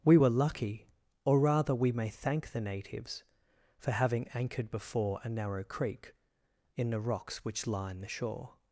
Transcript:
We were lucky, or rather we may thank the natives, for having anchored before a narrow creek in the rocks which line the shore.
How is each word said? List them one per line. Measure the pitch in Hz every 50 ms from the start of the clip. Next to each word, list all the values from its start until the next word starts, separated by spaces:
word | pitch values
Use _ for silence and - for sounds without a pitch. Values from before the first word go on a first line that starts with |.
| _
We | 156 165
were | 160 139 123
lucky, | 117 123 143 156 - - 123 101 107 113 - - _ _ _ _ _ _ _
or | 135 139 139
rather | 143 147 147 151 147 - 135
we | 117 127 127
may | 117 120 110
thank | 107 - - - 135 143 156 - -
the | - 120
natives, | 107 101 98 98 95 - - 107 123 - - - _ _ _ _ _ _ _ _ _ _ _ _
for | - 135
having | 117 101 131 123 117 117 -
anchored | - - 120 123 120 - - 113 107
before | - 107 - - - 120 107 101 98 - -
a | 113
narrow | 113 113 107 101 98 95 95
creek | _ - - 139 110 - - - - _ _ _ _ _ _ _ _ _ _ _ _ _
in | - 120 117
the | 117 107
rocks | 107 120 113 95 - - - - -
which | 113 104 - -
line | 117 107 95 98 95 95 92
the | 98
shore. | - - - 123 110 104 - 127 123 - _ _ _